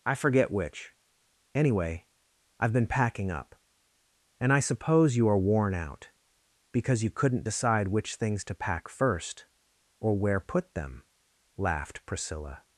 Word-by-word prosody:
I 135 +3 +2
forget 135 -2 +3
which. 100 -3 -5 0.6
Anyway, 100 - +1 0.5
I've 115 0 +1
been 120 -3 +3
packing 115 -6 0
up." 80 -7 -8 0.8
"And 125 +2 +3
I 140 - +7
suppose 160 +2 +4
you 115 -2 +5
are 105 -1 +5
worn 105 +1 +3
out 80 -7 -8 0.6
because 120 -1 +1
you 110 - 0
couldn't 125 -5 0
decide 110 -2 +1
which 110 +1 -2
things 105 -4 -3
to - - -8
pack - - -4
first, - - -2 0.5
or 110 -2 +1
where 100 -1 +1
put 180 - -4
them," 70 -5 -9 0.5
laughed - - -3
Priscilla. 75 -3 -7
110 Hz, 140 wpm, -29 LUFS, 95-125 Hz, 0.8 s, I